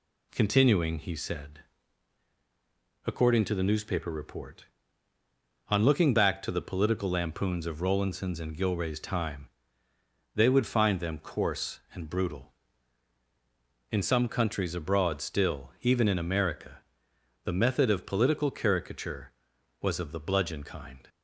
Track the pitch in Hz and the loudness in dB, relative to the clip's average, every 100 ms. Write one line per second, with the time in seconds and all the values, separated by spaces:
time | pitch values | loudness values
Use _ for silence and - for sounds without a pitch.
0 | _ _ _ - 104 135 131 98 82 80 | _ _ _ -2 2 6 6 4 2 -2
1 | - 80 - 78 73 76 _ _ _ _ | -6 -8 -6 -8 -8 -16 _ _ _ _
2 | _ _ _ _ _ _ _ _ _ _ | _ _ _ _ _ _ _ _ _ _
3 | - - 123 117 101 98 95 107 - 87 | -6 2 4 4 2 0 2 0 0 -2
4 | 85 78 73 - 69 - - _ _ _ | -2 -8 -8 -10 -12 -16 -20 _ _ _
5 | _ _ _ _ _ _ _ 104 117 147 | _ _ _ _ _ _ _ 2 4 4
6 | 160 113 101 92 - 87 - 92 107 110 | 4 4 4 2 -4 -4 -4 0 2 2
7 | 98 90 85 - 95 87 82 76 90 98 | 0 0 -2 -2 -2 -2 -4 -2 0 0
8 | 98 87 95 82 80 78 92 87 82 73 | 0 -2 -4 -4 -6 -2 -2 -2 -4 -6
9 | - 90 80 71 69 _ _ _ _ _ | -4 -4 -4 -6 -16 _ _ _ _ _
10 | _ _ _ 104 117 135 113 113 107 92 | _ _ _ 2 4 4 2 2 2 2
11 | 82 78 - - 92 78 - - _ 92 | -2 -6 -6 -2 -2 -2 -8 -12 _ -10
12 | 78 87 92 69 67 _ _ _ _ _ | -4 -2 -2 -4 -14 _ _ _ _ _
13 | _ _ _ _ _ _ _ _ _ 107 | _ _ _ _ _ _ _ _ _ -2
14 | - 123 123 - 110 - 90 87 80 98 | 2 2 2 0 0 0 -4 -4 0 2
15 | 90 76 - 104 92 71 67 _ 123 123 | 2 -2 -4 0 0 0 -10 _ 0 2
16 | 107 90 85 98 92 - - - _ _ | 2 2 0 0 0 -2 -12 -18 _ _
17 | _ _ _ _ - 90 120 131 123 95 | _ _ _ _ -4 0 2 2 2 0
18 | - 98 131 151 147 - 110 92 - - | -2 0 0 0 -2 0 0 0 -2 -10
19 | 87 71 65 _ _ _ _ _ 98 85 | -8 -10 -14 _ _ _ _ _ -4 -2
20 | 78 80 78 95 87 76 73 76 69 67 | -6 -6 0 0 0 -6 -8 -12 -12 -16
21 | - _ | -20 _